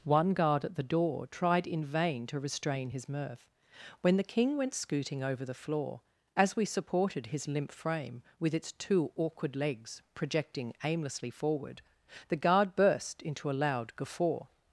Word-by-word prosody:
One 155 +5 +5
guard 155 -5 +4
at - - -6
the 145 -7 -5
door 165 0 +1
tried 175 0 +2
in 160 -3 -2
vain 155 -4 0
to 145 +3 -5
restrain 135 -2 -2
his 125 +1 -8
mirth. 140 -4 -7 0.5
When 180 +1 +6
the 195 - +4
king 235 +8 +2
went 265 -1 0
scooting 140 - -2
over 135 0 -2
the 130 0 -9
floor, 150 -5 -3 0.3
as 195 0 +6
we 220 -2 +3
supported 185 - 0
his 145 +3 -5
limp 145 -1 -2
frame 155 -7 -4 0.2
with 160 -1 +1
its 160 - -2
two 180 -7 +1
awkward 160 -4 -2
legs 120 -5 -3
projecting 150 -6 -2
aimlessly 145 -6 -2
forward, 150 +2 -3 0.5
the 175 - +1
guard 185 +3 +5
burst 195 +1 +4
into 145 -2 -4
a 135 - -1
loud 125 -6 0
guffaw. 160 +3 -1
150 Hz, 165 wpm, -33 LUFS, 140-175 Hz, 0.5 s, When